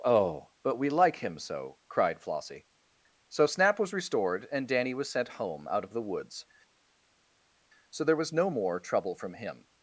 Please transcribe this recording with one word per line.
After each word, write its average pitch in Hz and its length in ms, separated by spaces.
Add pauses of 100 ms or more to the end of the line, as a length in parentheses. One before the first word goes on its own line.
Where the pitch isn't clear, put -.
"Oh, 101 500 (100)
but 131 140
we 139 120
like 165 280
him 92 200
so!" 67 400 (100)
cried 87 320
Flossie. - 460 (640)
So - 160
Snap 190 320
was 196 160
restored, 107 580
and 135 160
Danny 127 280
was 135 140
sent - 280
home 78 300
out 101 160
of 95 100
the 117 80
woods, - 460 (1400)
so - 160
there 156 100
was 151 160
no 175 200
more 92 280
trouble 98 360
from 90 180
him. 80 380 (120)